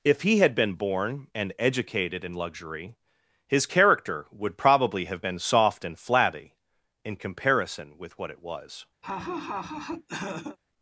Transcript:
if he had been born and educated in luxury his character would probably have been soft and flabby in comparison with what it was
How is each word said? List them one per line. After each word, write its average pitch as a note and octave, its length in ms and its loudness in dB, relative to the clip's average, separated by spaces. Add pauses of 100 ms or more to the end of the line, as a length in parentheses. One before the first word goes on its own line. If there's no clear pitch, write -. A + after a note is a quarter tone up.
if C#3+ 200 4
he G#3 160 6
had D#3 160 6
been A2 180 2
born G#2 640 -2
and G2+ 240 -2
educated G#2+ 640 -2
in F2 100 -8
luxury E2+ 640 -8 (520)
his C#3 200 2
character F3 640 2
would G2+ 260 -6
probably A#2+ 500 4
have F2+ 180 -8
been F#2 160 -4
soft G#2+ 480 2
and E2 120 -8
flabby F#2 560 0 (520)
in G#2 100 -8
comparison F#2 800 -2
with E2+ 220 -14
what F2 120 -8
it - 120 -18
was D#2+ 440 -12 (2000)